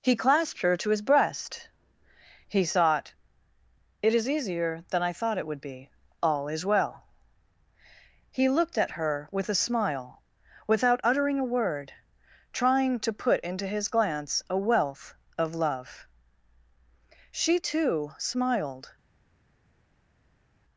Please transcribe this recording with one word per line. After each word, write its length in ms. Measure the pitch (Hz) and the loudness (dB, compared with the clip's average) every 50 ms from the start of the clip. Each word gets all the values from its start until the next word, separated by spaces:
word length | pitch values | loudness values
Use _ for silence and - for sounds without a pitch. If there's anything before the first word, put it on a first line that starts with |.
| - | 2
He 120 | 254 254 | 2 0
clasped 460 | 214 - 247 277 320 330 - - - | 2 4 4 4 4 2 -2 -6 -2
her 140 | - 180 180 | 0 0 0
to 120 | 175 - 214 | 0 0 0
his 140 | 214 208 208 | 0 0 2
breast. 640 | 233 285 285 202 147 143 - - - - - - - _ _ _ _ _ _ _ _ _ _ - - - - _ | 4 4 4 4 2 -2 -10 -12 -12 -14 -16 -16 -20 _ _ _ _ _ _ _ _ _ _ -20 -20 -20 -20 _
He 180 | - - 196 180 | -2 0 0 0
thought: 480 | 165 - 190 170 160 156 147 - - _ _ _ _ _ _ _ _ _ _ _ _ _ _ _ _ _ _ | 2 2 4 4 4 4 2 -2 -8 _ _ _ _ _ _ _ _ _ _ _ _ _ _ _ _ _ _
"It 140 | - 220 220 | 2 2 2
is 120 | 233 220 | 2 0
easier 560 | 247 294 311 262 208 175 170 170 165 160 165 170 - | 0 -2 -2 -2 -2 -2 -2 -2 -2 -2 -6 -6 -2
than 140 | - 175 175 | -2 0 0
I 100 | 175 175 | 0 -2
thought 240 | - 226 226 214 | -2 -2 -2 -2
it 80 | 190 160 | -2 -4
would 160 | 156 151 139 | -4 -6 -6
be. 300 | - 139 131 127 135 _ _ _ _ _ _ _ - | -8 -12 -12 -12 -16 _ _ _ _ _ _ _ 0
All 240 | 160 151 143 143 | 0 2 0 -2
is 180 | 147 156 160 170 | -4 -6 -4 0
well." 380 | 196 214 202 160 123 - - _ _ _ _ _ _ _ _ _ _ _ _ _ _ _ _ - - - - - _ _ _ _ _ | 2 2 2 2 0 -4 -12 _ _ _ _ _ _ _ _ _ _ _ _ _ _ _ _ -20 -20 -20 -20 -20 _ _ _ _ _
He 180 | _ - 262 262 | _ 0 2 2
looked 300 | 269 302 339 330 - 233 | 4 2 0 0 0 -2
at 100 | 190 - | -2 -2
her 400 | - 180 160 156 147 143 147 - | -2 -4 -2 -2 -2 -2 -4 -4
with 180 | - 196 190 | -4 -4 -2
a 140 | - 202 - | -2 -2 -2
smile, 640 | - - 240 233 214 175 143 131 123 127 - _ _ _ _ _ _ _ - - - | -2 -2 0 0 0 0 -2 -4 -6 -10 -18 _ _ _ _ _ _ _ -20 -14 0
without 360 | - 220 214 254 247 240 240 - | 0 2 4 4 2 2 4 2
uttering 340 | 226 262 285 285 285 285 | 2 2 2 0 0 0
a 140 | 277 269 240 | 0 -2 0
word, 420 | 240 247 226 185 151 143 139 139 - - _ _ _ _ _ _ - _ _ _ | 0 0 0 0 -2 -4 -6 -10 -18 -20 _ _ _ _ _ _ -20 _ _ _
trying 480 | - - 240 254 262 269 269 262 254 226 | -4 0 2 4 4 4 2 2 0 0
to 120 | - 233 214 | -2 -4 -4
put 280 | - - 254 196 - | -2 2 2 2 2
into 260 | - 175 185 185 196 | 0 -6 -6 -4 -4
his 220 | 190 208 208 202 - | -4 -4 -4 -4 0
glance 520 | - 226 214 180 151 151 147 - - - - _ | 2 2 2 2 0 -4 -4 -4 -6 -6 -4 _
a 80 | 185 | -2
wealth 560 | 190 196 220 233 202 151 139 139 - - - - _ _ _ _ | 0 2 2 2 2 2 0 -4 -10 -18 -20 -20 _ _ _ _
of 160 | - 165 160 165 | -2 -2 -2 0
love. 540 | 165 165 151 135 127 127 - - - - _ _ _ _ _ _ _ _ _ _ _ _ _ _ _ _ _ _ _ _ _ - - - _ | -2 0 0 -2 -4 -8 -12 -18 -20 -20 _ _ _ _ _ _ _ _ _ _ _ _ _ _ _ _ _ _ _ _ _ -20 -20 -20 _
She 280 | - - - 320 339 349 | -8 -4 0 0 0 0
too 520 | - - - 311 320 269 175 156 151 147 147 | 0 -2 -2 0 0 2 0 0 -2 -6 -8
smiled 720 | - - - - 247 247 254 254 214 160 139 131 131 131 - - _ _ _ _ _ _ _ _ _ _ _ _ _ _ _ _ _ _ _ _ _ _ _ _ _ _ _ _ _ _ _ _ _ _ _ _ | -8 -8 -4 -2 -2 0 0 0 0 -2 -4 -8 -12 -16 -20 -20 _ _ _ _ _ _ _ _ _ _ _ _ _ _ _ _ _ _ _ _ _ _ _ _ _ _ _ _ _ _ _ _ _ _ _ _